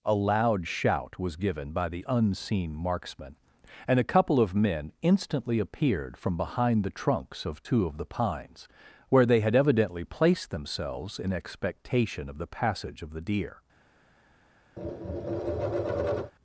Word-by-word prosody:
A 105 - +3
loud 105 -2 +2
shout - - 0
was 90 -4 -3
given 90 -6 -3
by 90 +1 0
the 85 +2 -8
unseen 100 - 0
marksman, 90 +3 -6 0.5
and 130 0 +5
a - - +4
couple 175 -5 +4
of 105 -5 +3
men 90 -8 +1
instantly 155 - +2
appeared 70 - -1
from 90 - -2
behind 120 -1 +1
the 95 - -2
trunks - - -2
of 75 - -7
two 115 -7 +2
of 75 -3 -6
the - - -6
pines, - - -4 0.4
where 130 -2 +8
they 120 -2 +6
had 110 +2 +1
evidently 110 - +4
placed 165 +3 +2
themselves 85 +5 -6
in 95 +1 -2
expectation 95 - -3
of 70 +1 -13
the - - -6
passage - - -3
of 80 - -10
the 80 0 -9
deer. 100 +2 -4
100 Hz, 140 wpm, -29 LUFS, 85-120 Hz, 0.5 s, where